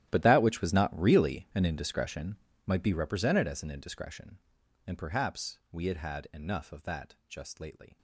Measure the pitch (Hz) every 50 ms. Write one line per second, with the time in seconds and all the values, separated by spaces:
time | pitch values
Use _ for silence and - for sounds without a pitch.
0 | _ _ - 87 - 117 127 120 113 113 - - - 85 92 95 101 - - -
1 | 85 110 180 180 90 69 67 - - _ - 104 92 85 80 - 85 - - -
2 | 60 - - 73 76 92 104 _ _ _ _ _ _ - 95 90 92 110 90 80
3 | 78 - 104 95 101 131 180 208 120 80 69 - - 76 71 69 - - - -
4 | - - - - - - 95 - _ _ _ _ _ _ _ _ _ 98 90 -
5 | - 78 78 131 135 98 - - - - - _ _ _ - 85 87 92 90 76
6 | 82 78 73 73 - - - 76 73 85 101 78 69 - - 73 _ - 85 71
7 | 65 _ - _ _ _ - - 71 - - - 80 76 - _ 57 53 52 _